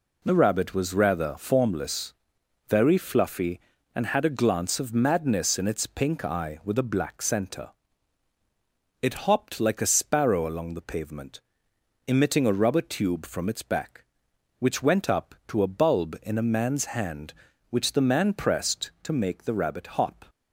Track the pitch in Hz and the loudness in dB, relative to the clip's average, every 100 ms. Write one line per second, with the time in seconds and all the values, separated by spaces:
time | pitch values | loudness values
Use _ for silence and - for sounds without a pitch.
0 | _ _ - 180 117 92 90 95 90 92 | _ _ 0 4 6 4 -2 -2 -2 4
1 | 101 87 76 71 - 131 120 80 67 - | 4 4 -2 -6 0 2 2 -2 -4 -6
2 | - _ _ _ _ _ _ 107 131 185 | -8 _ _ _ _ _ _ 4 4 2
3 | - 120 92 - 87 90 _ _ _ - | 2 0 0 -2 -4 -4 _ _ _ -6
4 | 113 139 156 123 117 87 90 - 131 117 | -2 0 -2 2 2 2 -2 -4 -2 0
5 | 131 170 151 101 - - 98 - - - | 2 2 0 0 0 -2 -2 -4 -6 -2
6 | 139 165 - 85 80 76 98 110 123 101 | -2 -2 -4 -4 -6 -8 -2 -2 0 -2
7 | 80 - - 110 95 - 58 _ _ _ | -4 -6 -2 -2 -4 -10 -14 _ _ _
8 | _ _ _ _ _ _ _ _ _ _ | _ _ _ _ _ _ _ _ _ _
9 | 131 - - 208 _ - 110 - 110 - | -4 -2 0 0 _ -2 -2 0 0 0
10 | - 147 139 90 80 82 85 85 - 85 | 2 0 2 2 0 -4 -8 -10 -8 -8
11 | 76 73 67 - _ _ _ _ _ _ | -8 -12 -14 -18 _ _ _ _ _ _
12 | - 131 143 156 123 98 113 156 160 - | 0 2 4 4 2 4 4 2 -2 -2
13 | 95 87 - - 90 110 - 80 - - | 0 -2 -6 -6 -4 -6 -4 -4 -4 -18
14 | _ _ _ _ _ _ 127 - 135 185 | _ _ _ _ _ _ -2 0 2 2
15 | 165 90 - - - 110 95 95 160 110 | 2 -2 -2 -20 -4 0 0 2 4 4
16 | 82 82 - 110 117 110 120 139 - 123 | 0 -6 -6 -2 0 0 0 -2 -4 -4
17 | 95 76 78 - - _ _ 120 - 143 | -4 -6 -12 -18 -20 _ _ -2 0 2
18 | 131 135 202 196 - 80 - - - _ | 2 2 2 0 0 0 -2 -6 -8 _
19 | - 151 95 87 - 110 80 73 - - | -6 -2 -2 -2 -4 -2 -2 -4 -8 -4
20 | 107 _ - _ _ | -4 _ -20 _ _